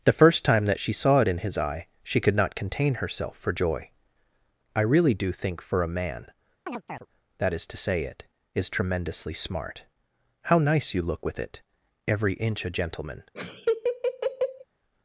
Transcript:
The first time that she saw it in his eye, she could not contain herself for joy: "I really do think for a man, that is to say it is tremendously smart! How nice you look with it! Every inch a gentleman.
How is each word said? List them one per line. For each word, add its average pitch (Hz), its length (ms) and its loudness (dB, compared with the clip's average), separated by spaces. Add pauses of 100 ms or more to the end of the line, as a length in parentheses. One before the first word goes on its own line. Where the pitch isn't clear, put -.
The 131 100 6
first - 300 6
time 110 220 4
that 101 140 2
she - 140 -4
saw 139 260 4
it 110 80 4
in 90 120 0
his 87 200 -4
eye, 76 260 -4 (160)
she - 180 -2
could 101 160 2
not 101 200 0
contain 135 400 -2
herself - 420 -6
for - 160 -4
joy: 85 380 -2 (840)
"I 110 60 2
really 131 340 4
do 95 160 -2
think 87 300 -4
for - 220 -2
a 85 120 -2
man, 80 340 -6 (1120)
that 95 140 0
is 85 140 -6
to - 100 -10
say 87 280 0
it 64 200 -10 (300)
is 95 160 -2
tremendously 87 640 -4
smart! - 480 -6 (600)
How 170 180 4
nice 147 340 0
you 90 80 2
look 82 240 -4
with 78 140 -4
it! - 240 -10 (440)
Every 104 280 2
inch 110 320 -4
a 90 40 -4
gentleman. 85 520 -6 (1800)